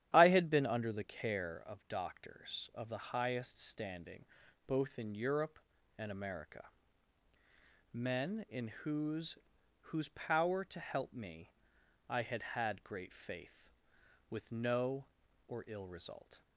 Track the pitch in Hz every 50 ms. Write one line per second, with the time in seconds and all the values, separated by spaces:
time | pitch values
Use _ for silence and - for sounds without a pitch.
0 | _ _ - 160 170 180 185 190 175 156 156 147 139 113 113 120 113 117 104 107
1 | 101 - - - - 113 104 98 90 85 82 - - - 104 - - _ 110 98
2 | 90 82 - - - - - 50 - - - - - - - - 120 110 113 101
3 | - - - 123 123 127 127 123 127 - - - - - - - 110 95 92 87
4 | 82 85 90 - - _ - - - - - _ _ - 135 135 135 131 - -
5 | 113 107 104 104 113 131 143 151 156 156 - - _ _ _ _ _ _ _ -
6 | 110 104 98 98 101 98 92 82 76 _ - - - - _ _ _ _ _ _
7 | _ _ _ _ _ _ - _ _ - - - - - - - _ _ - 120
8 | 120 127 127 127 135 170 208 220 202 - - 127 120 110 107 - - 156 151 151
9 | 151 151 156 160 165 160 - - _ _ _ _ _ _ _ _ - - - 160
10 | 147 - _ - - - 160 160 165 180 185 190 190 - - 175 - - - 139
11 | 131 - - 127 110 90 80 80 82 - _ _ _ _ _ - - _ _ _
12 | _ - 123 123 117 - 123 110 - - - 123 117 110 101 92 - - 107 95
13 | 92 - - - - - 92 85 85 - - - - - - _ _ - - -
14 | - - - - _ _ 113 110 - - 117 113 117 120 120 123 127 127 135 139
15 | 139 - _ _ _ _ _ _ _ - 123 113 - - 107 104 95 90 90 82
16 | - - - 50 - _ - - _ _ _